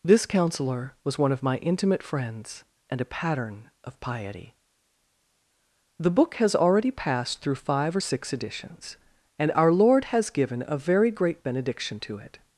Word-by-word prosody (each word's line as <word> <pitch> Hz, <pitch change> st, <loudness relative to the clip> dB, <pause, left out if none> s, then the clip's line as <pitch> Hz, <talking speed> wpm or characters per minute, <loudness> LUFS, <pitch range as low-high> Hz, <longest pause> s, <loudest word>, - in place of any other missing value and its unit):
This 210 Hz, +6 st, +7 dB
counselor 135 Hz, -9 st, -1 dB
was 140 Hz, 0 st, -4 dB
one 140 Hz, -2 st, +3 dB
of 135 Hz, -1 st, -3 dB
my 130 Hz, -1 st, 0 dB
intimate 185 Hz, +5 st, 0 dB
friends, 115 Hz, -7 st, -7 dB, 0.3 s
and 130 Hz, -, -5 dB
a 125 Hz, -, -5 dB
pattern 125 Hz, -8 st, -5 dB
of 130 Hz, +1 st, -16 dB
piety. 100 Hz, -7 st, -9 dB, 1.4 s
The 175 Hz, +2 st, +2 dB
book 290 Hz, -, +3 dB
has 215 Hz, -4 st, +2 dB
already 195 Hz, +9 st, +4 dB
passed 130 Hz, -, -3 dB
through 135 Hz, -2 st, -3 dB
five 145 Hz, +4 st, -1 dB
or 195 Hz, -, +1 dB
six 135 Hz, -8 st, -3 dB
editions; 120 Hz, -5 st, -9 dB, 0.4 s
and 150 Hz, +1 st, +2 dB
our 165 Hz, +1 st, +6 dB
Lord 245 Hz, +7 st, +5 dB
has 220 Hz, -2 st, +2 dB
given 125 Hz, -3 st, -2 dB
a 150 Hz, -, -2 dB
very 190 Hz, -, +3 dB
great 175 Hz, -6 st, -2 dB
benediction 130 Hz, -5 st, -4 dB
to 105 Hz, -1 st, -9 dB
it. 100 Hz, -, -18 dB
145 Hz, 160 wpm, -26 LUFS, 125-180 Hz, 1.4 s, This